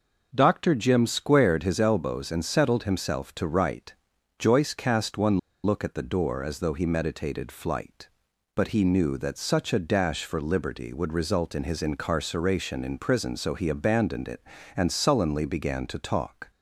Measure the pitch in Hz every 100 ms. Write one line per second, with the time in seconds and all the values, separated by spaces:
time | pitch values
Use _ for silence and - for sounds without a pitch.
0 | _ _ _ 120 147 - 185 131 120 123
1 | 117 - - 143 110 80 90 85 110 104
2 | 69 64 69 82 85 - 135 120 - 92
3 | - 67 69 - 82 85 85 57 - -
4 | _ _ _ _ 117 127 147 - 131 113
5 | - - 107 95 _ _ 98 104 95 -
6 | 64 95 76 64 69 73 85 73 85 82
7 | 78 - 78 60 62 - 87 67 - _
8 | - _ _ _ _ - 95 110 92 95
9 | 76 67 69 69 - 160 - 110 80 101
10 | 87 76 - 82 76 90 67 64 60 64
11 | 85 82 82 95 82 76 76 80 78 71
12 | - 80 - 87 90 92 - 65 65 67
13 | - 117 62 60 - 69 85 73 110 113
14 | 104 60 65 60 - - - - 85 -
15 | - 135 80 73 76 82 76 65 64 -
16 | - 95 58 _ - _